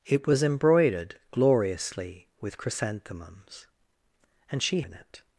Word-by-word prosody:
It 140 Hz, +1 st, 0 dB
was 145 Hz, 0 st, +3 dB
embroidered 150 Hz, -, +3 dB
gloriously 95 Hz, -7 st, 0 dB
with -, -, -10 dB
chrysanthemums, 95 Hz, -3 st, -9 dB, 0.8 s
and 140 Hz, -, -4 dB
she 185 Hz, +4 st, 0 dB
in 140 Hz, -, -13 dB
it. -, -, -21 dB
120 Hz, 110 wpm, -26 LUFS, 95-145 Hz, 0.8 s, was